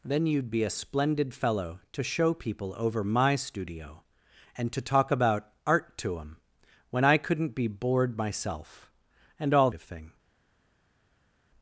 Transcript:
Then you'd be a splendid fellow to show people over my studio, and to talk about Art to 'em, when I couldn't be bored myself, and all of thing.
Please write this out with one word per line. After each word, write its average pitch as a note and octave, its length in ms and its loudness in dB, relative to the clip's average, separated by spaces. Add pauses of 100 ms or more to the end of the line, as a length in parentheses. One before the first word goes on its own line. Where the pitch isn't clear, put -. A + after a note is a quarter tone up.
Then D3 220 0
you'd C#3 240 0
be A2 140 2
a G#2 60 0
splendid C#3+ 640 -2
fellow F#2 460 -2 (140)
to C3+ 100 -4
show E3 300 0
people G2+ 440 -6
over A2+ 260 0
my B2 320 2
studio, E2 680 -8 (540)
and A#2+ 160 -2
to C3+ 80 -4
talk C3+ 300 2
about A#2 380 2 (180)
Art E3 320 0
to F2+ 200 -4
'em, D#2 180 -14 (520)
when B2+ 140 0
I C#3+ 140 6
couldn't D#3 380 -2
be B2 120 0
bored B2 500 0
myself, G2+ 760 -6 (480)
and C#3+ 140 0
all C3+ 200 6
of E2 80 -12
thing. D#2+ 320 -14 (1500)